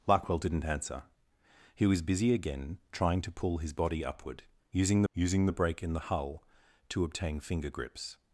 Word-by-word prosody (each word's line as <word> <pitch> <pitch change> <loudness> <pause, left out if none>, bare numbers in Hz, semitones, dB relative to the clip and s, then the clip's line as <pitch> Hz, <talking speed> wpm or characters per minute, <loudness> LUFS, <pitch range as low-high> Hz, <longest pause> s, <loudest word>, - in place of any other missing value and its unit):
Larkwell - - +5
didn't 80 0 -1
answer. 75 -2 -3 0.7
He - - +3
was 95 -3 +5
busy 95 +9 +4
again 70 - -3
trying 85 +2 +2
to - - -7
pull 85 -1 -2
his 80 -2 -5
body 80 +1 0
upward, - - -8 0.3
using 100 +2 +5
using 95 +2 +3
the 95 -2 0
break 85 -1 +1
in 80 -2 -2
the 80 - -5
hull 70 0 -3 0.5
to 90 - +1
obtain 80 -2 -3
finger 75 -3 -4
grips. - - -8
85 Hz, 175 wpm, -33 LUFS, 80-95 Hz, 0.7 s, Larkwell